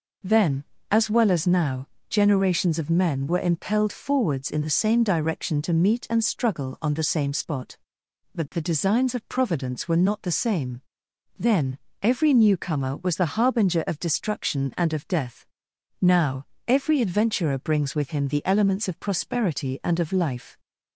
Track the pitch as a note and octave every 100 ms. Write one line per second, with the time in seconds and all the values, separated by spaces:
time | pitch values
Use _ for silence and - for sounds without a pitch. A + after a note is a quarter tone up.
0 | _ _ F#3 A3 F3 C3+ - - _ A3
1 | G#3+ A3+ A3 F3 F3 F3+ D3+ C3 C3+ -
2 | _ - G#3 G3+ F#3+ F3 F3+ D#3+ D3+ E3+
3 | F3+ C3+ C#3 F3 F3 E3+ - G#3+ G#3+ -
4 | - C#4+ F#3+ C3+ - D3+ D3+ - G#3+ A#3
5 | G#3+ E3 D#3 D#3+ - D3 D3+ E3 F#3 A#3+
6 | - A3+ - - A#3+ E3 C3 - D#3 D3
7 | D#3 D#3+ C#3 C#3+ - C#3 - - _ _
8 | _ _ _ E3+ D3+ E3+ D#3+ D#3+ G3 A3+
9 | C4 A#3+ _ - B3 D#3 B2+ B2 - E3
10 | F#3 G#3 F3+ - A#3+ F#3 B2+ B2 _ _
11 | _ _ _ - A#3 G3 C3 B2+ - _
12 | G#3+ B3+ D#4 B3+ G#3+ F#3+ - D3 C3 C#3
13 | F#3 - E3 - B3 A#3 G3 E3+ - D#3+
14 | E3+ - - G#3 - C#3 C#3 - E3 D#3
15 | - E3+ B2 - _ _ _ _ _ _
16 | F3+ F3+ D3 C3+ - - - C4+ - D4+
17 | G#3 F#3 A3+ - D#3+ C3+ - D3+ C#3+ D3+
18 | C#3+ D3 C#3 C#3+ F3 G3+ G3 F#3+ - E3+
19 | - F#3 - B3 G#3+ - C3 C3 F3+ E3+
20 | E3 F#3+ D#3+ B2 - - _ _ _